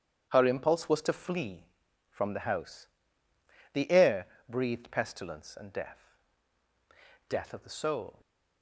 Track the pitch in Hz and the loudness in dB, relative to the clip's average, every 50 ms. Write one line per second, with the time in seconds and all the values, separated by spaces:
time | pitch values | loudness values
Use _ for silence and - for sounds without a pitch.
0 | _ _ _ _ _ _ - 131 127 127 123 131 - 156 160 - - - 156 147 | _ _ _ _ _ _ 4 6 6 6 2 2 2 2 2 2 2 0 0 2
1 | - - 156 - - - 175 185 139 101 90 85 - _ _ _ _ _ _ _ | 2 -2 -4 -2 -6 -6 -4 -4 -4 -6 -10 -14 -20 _ _ _ _ _ _ _
2 | _ _ _ - 101 101 98 95 - 120 101 87 76 - - - - _ _ _ | _ _ _ -4 -4 -2 -2 -4 -2 -2 -2 -2 -4 -8 -16 -20 -20 _ _ _
3 | _ _ _ _ _ _ _ _ _ _ _ - - _ _ 143 139 - 175 185 | _ _ _ _ _ _ _ _ _ _ _ -20 -20 _ _ -4 0 4 6 8
4 | 180 139 107 92 90 - - - _ - 117 127 131 123 120 117 117 - - 127 | 8 8 4 0 -8 -12 -20 -20 _ -6 -4 -2 -2 -2 -2 -6 -8 -6 -4 -4
5 | 113 - - - 101 85 80 76 - - - - 104 98 - 98 78 - - - | -4 -4 -8 -12 -10 -10 -10 -12 -14 -18 -16 -14 -16 -8 -8 -8 -8 -8 -12 -20
6 | - _ _ _ _ _ _ _ _ _ _ _ _ _ _ _ _ _ _ - | -20 _ _ _ _ _ _ _ _ _ _ _ _ _ _ _ _ _ _ -20
7 | - - - _ _ _ - 101 95 - - - - - - - - 156 151 123 | -20 -20 -20 _ _ _ -4 -4 -4 -6 -14 -14 -14 -14 -12 -6 -4 -4 -4 -4
8 | 95 - - _ _ _ _ _ _ _ _ _ | -6 -10 -14 _ _ _ _ _ _ _ _ _